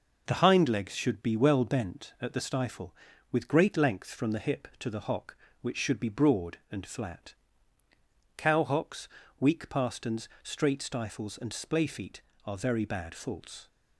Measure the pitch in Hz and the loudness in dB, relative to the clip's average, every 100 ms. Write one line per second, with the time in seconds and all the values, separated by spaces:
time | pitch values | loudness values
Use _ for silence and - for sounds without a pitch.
0 | _ _ - - 180 185 147 104 95 - | _ _ -4 4 8 8 6 2 -2 -2
1 | 131 104 123 110 139 139 120 139 98 - | -2 0 -2 4 4 4 2 0 -2 -8
2 | - _ 123 127 - 135 123 - 90 _ | -18 _ -6 -6 -4 -4 -4 -6 -12 _
3 | - - _ 123 - 151 202 - 147 92 | -20 -20 _ -4 4 4 6 4 2 0
4 | - - 117 107 - 131 - _ 120 104 | -10 -6 -2 -2 -2 -4 -8 _ -8 -6
5 | - 104 - - - _ 120 - - 113 | -4 -6 -6 -20 -20 _ -6 -4 -2 0
6 | 117 104 147 107 85 - _ 101 - - | -2 4 4 4 -2 -12 _ -8 -8 -8
7 | 98 82 - _ _ _ _ _ _ _ | -8 -10 -18 _ _ _ _ _ _ _
8 | _ _ _ - 156 156 151 143 - - | _ _ _ -2 2 2 2 0 -2 -14
9 | - - - _ 135 165 - 127 123 - | -16 -20 -20 _ 2 2 -4 -2 -2 -4
10 | 123 113 - - - - 147 139 - 127 | -4 -4 -6 -18 -14 -2 0 0 -6 -6
11 | 107 - 107 - 117 - - 160 160 - | -6 -8 -10 -8 -10 -10 -2 0 0 -4
12 | 92 - _ _ - 98 127 117 107 101 | -12 -14 _ _ -10 -4 -2 0 -2 -4
13 | 82 - - 85 - - - _ _ | -6 -10 -8 -8 -12 -18 -20 _ _